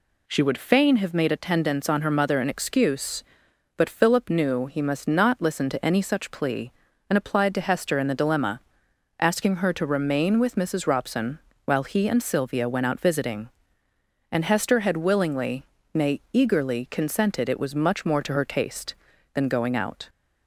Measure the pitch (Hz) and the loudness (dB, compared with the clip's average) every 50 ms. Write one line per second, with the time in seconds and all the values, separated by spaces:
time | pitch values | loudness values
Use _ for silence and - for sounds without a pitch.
0 | _ _ _ _ _ _ - - 147 139 127 - - - 247 262 294 285 277 214 | _ _ _ _ _ _ -2 0 2 2 0 -2 2 4 4 6 6 4 4 2
1 | 196 170 170 170 160 156 156 - - 180 180 165 156 151 143 143 139 - 151 151 | 2 0 0 0 2 2 0 -2 -2 -2 0 0 2 0 -2 -2 0 0 -2 0
2 | 156 156 147 147 147 143 147 135 123 139 - - - - - 269 240 156 139 139 | 0 0 2 2 2 2 0 0 0 -2 -4 -6 -8 -2 0 2 2 2 0 -2
3 | - - - - _ _ _ _ _ _ _ _ _ _ _ - 165 - - - | -6 -10 -10 -10 _ _ _ _ _ _ _ _ _ _ _ -2 -2 -2 4 4
4 | 226 226 247 247 - - 170 170 151 135 127 123 127 139 - 151 143 143 143 - | 4 6 6 2 2 0 0 0 2 0 0 -2 -4 -4 -4 -4 -2 -2 -2 -2
5 | - - 151 170 208 240 247 _ 175 160 - - 139 135 - - - 160 180 196 | -2 0 2 4 4 4 2 _ -2 -2 -2 -2 -4 -4 -4 -2 -2 0 0 0
6 | 190 - 214 190 - - - - 151 135 117 113 117 123 _ _ _ _ _ _ | 0 -2 -4 -6 -6 -10 -8 -6 -4 -4 -4 -6 -8 -12 _ _ _ _ _ _
7 | _ _ 202 202 _ - - 202 202 202 190 196 - - 180 180 - - 151 139 | _ _ -2 -2 _ 0 0 2 2 2 0 -2 0 0 0 0 0 -2 0 0
8 | 135 139 139 127 147 151 160 151 127 101 104 127 _ _ _ _ _ _ _ _ | 0 0 0 0 2 2 2 2 0 -2 -4 -6 _ _ _ _ _ _ _ _
9 | _ _ _ - - 165 170 - - 196 190 170 190 185 170 - 170 139 147 139 | _ _ _ 2 2 2 2 2 -2 -2 -2 0 0 -2 0 -2 -2 -2 0 0
10 | 143 143 143 143 160 185 214 226 247 247 - 202 180 - - 185 - 160 139 127 | 0 0 0 0 2 2 2 2 0 0 0 -2 -2 -2 -4 -2 0 0 0 0
11 | - - - 120 110 120 147 - _ _ _ _ _ - 139 135 135 - - 202 | -2 -4 -6 -4 -4 -4 -6 -10 _ _ _ _ _ 0 0 0 0 0 0 0
12 | 196 226 233 240 - - - 151 131 127 - 123 120 120 123 127 127 123 131 - | 0 2 0 0 0 0 -2 -2 -2 -2 -2 -2 -2 0 0 0 0 0 -2 2
13 | - 180 160 151 131 123 110 104 110 120 _ _ _ _ _ _ _ _ _ _ | 0 0 0 2 -4 -4 -6 -6 -10 -12 _ _ _ _ _ _ _ _ _ _
14 | _ _ _ _ _ _ - 165 160 170 214 208 - - 254 233 202 208 170 160 | _ _ _ _ _ _ -4 -2 2 2 2 0 4 2 2 2 2 0 -2 0
15 | 160 185 202 202 180 160 143 131 123 123 123 131 - _ _ _ _ _ _ 160 | 0 2 2 2 2 0 0 -2 -2 -4 -4 -8 -10 _ _ _ _ _ _ 0
16 | 147 143 143 - _ _ - 240 269 226 208 156 135 131 123 120 127 _ - - | 0 0 -2 -4 _ _ 2 2 2 4 2 0 2 0 -4 -4 -4 _ -4 -4
17 | 156 151 - - 214 208 - - 120 123 131 - 143 135 143 147 151 170 196 - | -2 -2 0 0 0 0 0 -2 -2 -2 -2 -2 -4 -4 -2 0 0 2 0 0
18 | - 175 151 143 143 - 135 143 135 - - 143 107 - - - - - - _ | -2 0 0 0 -2 -2 -2 -2 -2 -2 -2 -4 -4 -4 -8 -12 -12 -14 -16 _
19 | _ _ _ _ _ _ _ 139 139 131 131 123 117 123 123 117 95 - - _ | _ _ _ _ _ _ _ -2 -2 0 0 0 0 0 -2 -2 -4 -4 -8 _
20 | - - _ _ _ _ _ _ _ | -20 -20 _ _ _ _ _ _ _